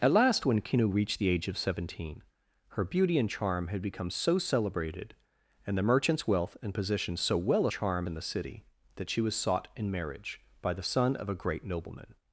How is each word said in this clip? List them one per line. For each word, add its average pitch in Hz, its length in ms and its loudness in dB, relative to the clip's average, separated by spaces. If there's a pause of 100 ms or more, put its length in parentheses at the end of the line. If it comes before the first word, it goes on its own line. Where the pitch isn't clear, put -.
At 135 120 4
last, 233 340 4
when 110 140 4
Kinu 113 300 4
reached 104 280 0
the 95 100 4
age 90 180 2
of 92 120 -4
seventeen, 87 640 -4 (460)
her - 140 -2
beauty 175 360 2
and 110 100 2
charm 90 380 -2
had 95 160 -2
become 95 260 -4
so - 300 0
celebrated, 92 760 -2 (520)
and 98 120 0
the 95 40 2
merchant's 131 440 2
wealth 90 360 2
and 101 120 -6
position 95 440 -2
so - 180 0
well 131 340 2
charm 90 380 -2
in 85 60 -4
the 80 80 -6
city, - 420 -6 (320)
that - 140 -6
she - 100 0
was 110 160 0
sought - 400 0
in 104 160 -2
marriage 82 480 -6 (220)
by 90 100 0
the 92 120 -4
son 127 340 0
of 104 100 -6
a 101 60 -2
great 87 320 -4
nobleman. 87 480 -6 (200)